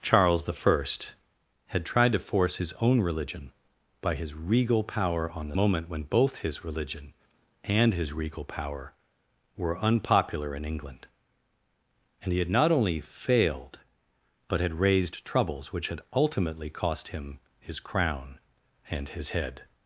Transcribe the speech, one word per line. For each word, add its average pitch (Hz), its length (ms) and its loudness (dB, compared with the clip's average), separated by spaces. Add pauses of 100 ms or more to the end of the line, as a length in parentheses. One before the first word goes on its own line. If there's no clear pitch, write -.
Charles 87 440 4
the 85 80 -4
First - 600 0 (540)
had 87 180 -2
tried 120 280 4
to 98 60 0
force 90 380 0
his 87 240 -4
own 120 200 4
religion 78 500 -4 (500)
by 85 140 0
his 78 180 -6
regal 110 500 0
power 87 460 -2
on 78 200 -6
the 73 80 -8
Moment 92 320 2
when 80 140 -4
both 123 340 2
his - 260 -6
religion 76 500 -8 (520)
and 107 300 4
his 78 180 -2
regal 78 320 -4
power 71 480 -8 (640)
were 85 220 -2
unpopular 98 760 2
in 73 100 -6
England; 76 420 -8 (1120)
and 90 120 -2
he 90 60 2
had 85 120 0
not 135 200 4
only 98 300 2
failed, 82 760 0 (680)
but 85 140 0
had 82 180 -2
raised 95 460 2
troubles 80 480 -2
which 85 160 -6
had 82 140 -8 (100)
ultimately 82 560 0
cost 80 400 -4
him 71 300 -8 (200)
his - 200 -10
crown 71 600 -2 (520)
and 71 180 -4
his - 220 -8
head. 67 320 -4 (220)